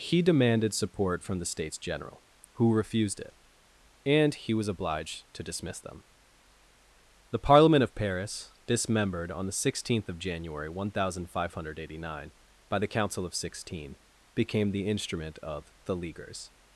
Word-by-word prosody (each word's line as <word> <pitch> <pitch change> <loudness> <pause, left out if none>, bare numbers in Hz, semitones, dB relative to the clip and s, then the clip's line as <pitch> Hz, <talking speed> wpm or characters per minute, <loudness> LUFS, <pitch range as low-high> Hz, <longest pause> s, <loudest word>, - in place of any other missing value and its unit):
He 170 +2 +3
demanded 120 - +5
support 95 -4 -1
from 95 - -4
the 85 - -6
states 80 -2 -3
general, - - -8 0.3
who 115 -1 +4
refused 110 -2 +1
it; - - -13 0.7
and 150 +1 +6
he 115 - -6
was 110 -1 +1
obliged 80 -5 -4
to - - -9
dismiss - - -7
them. - - -16 1.2
The - - -1
Parliament 145 0 +9
of 115 - -1
Paris, 100 -1 -4
dismembered 105 -7 +1
on 95 0 -6
the 95 - -5
sixteenth 115 -2 0
of 90 - -7
January, 80 -4 -6
one 95 +5 -5
thousand 95 -4 -2
five 85 -1 -3
hundred 80 -2 -9
eighty 80 +1 -10
nine, 80 - -9 0.4
by - - 0
the - - 0
council - - -1
of - - -10
Sixteen, 70 -2 -7 0.4
became 110 -3 +1
the 100 0 -3
instrument 85 -7 -3
of - - -9
the 95 - -2
Leaguers. 85 -3 -10
100 Hz, 160 wpm, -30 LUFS, 85-110 Hz, 1.2 s, Parliament